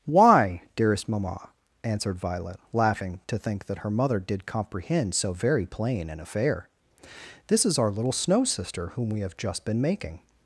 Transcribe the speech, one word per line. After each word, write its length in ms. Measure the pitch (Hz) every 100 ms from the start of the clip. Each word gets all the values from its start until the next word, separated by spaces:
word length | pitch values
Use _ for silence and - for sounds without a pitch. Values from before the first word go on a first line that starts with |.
"Why, 580 | - 165 233 185 101 87 -
dearest 320 | - 110 101 -
mamma," 420 | 107 95 95 - _ _ _
answered 360 | 117 104 107 92
Violet, 400 | 90 90 87 92 _
laughing 480 | 113 110 101 95 90 -
to 100 | 113
think 280 | 113 101
that 140 | - 98
her 120 | 107
mother 280 | 107 135 107
did 260 | 90 98
comprehend 680 | - 113 104 95 - 170 104
so 180 | - 101
very 320 | 90 120 147
plain 440 | 87 - 113 117 80
an 100 | 78
affair, 500 | 80 104 139 87 - _ _ _ - - - - -
"this 180 | 220
is 120 | - 143
our 140 | 107
little 200 | 101 127
snow 320 | - - 208
sister 440 | 254 - 90 - 87
whom 220 | - 113
we 100 | 107
have 160 | 95 -
just 260 | 107 -
been 180 | - 113
making!" 400 | 143 202 82 80 _ _